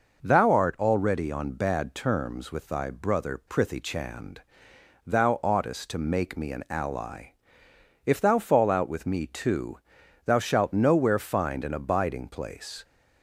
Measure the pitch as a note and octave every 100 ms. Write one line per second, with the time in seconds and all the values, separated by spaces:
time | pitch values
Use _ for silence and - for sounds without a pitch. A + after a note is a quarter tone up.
0 | _ _ F#2+ D#3 A3+ B2 F#2 - G#2+ A2
1 | G#2 F#2 D#2 C#2+ C#2+ C2 F#2+ E2+ C2+ -
2 | C3 F2+ B1 A#1+ C2+ D#2 - D2+ C2+ B1
3 | G2 F#2+ C#2+ C2 _ - G#2+ B1+ - E2+
4 | C2 A#1 G1+ G1+ _ _ - - - _
5 | - A2+ A#2 A#2+ G2 G#2 A#1 B1+ - E2
6 | D#2 F2+ F#2 - D2+ B1+ - D#2+ C#2+ B1+
7 | A1+ G#1 A1+ _ _ _ _ _ _ _
8 | - C#3 G3+ A#3 - C3+ G#2+ F#2+ C2+ D#2+
9 | F#2+ F#2 D#2 - B2+ E2 A#1+ - _ -
10 | _ _ - A#2+ - A#2+ G2+ G2 B2+ E3
11 | B2 G#2 - G#2+ D#2+ C2+ D2 D2 C#2 F#2+
12 | F2+ B1+ B1 - A#1+ G1+ - - - _
13 | _ _